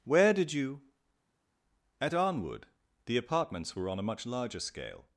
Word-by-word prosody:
"Where 205 Hz, +3 st, +8 dB
did 180 Hz, -5 st, +1 dB
you?" 140 Hz, -1 st, -2 dB, 1.2 s
"At 150 Hz, -, 0 dB
Arnwood; 185 Hz, +2 st, 0 dB, 0.4 s
the 120 Hz, +1 st, +1 dB
apartments 120 Hz, -, -1 dB
were 95 Hz, 0 st, -3 dB
on 95 Hz, +1 st, -3 dB
a 105 Hz, +3 st, -2 dB
much 110 Hz, -, -6 dB
larger 120 Hz, -1 st, -4 dB
scale." -, -, -7 dB
135 Hz, 150 wpm, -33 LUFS, 110-165 Hz, 1.2 s, Where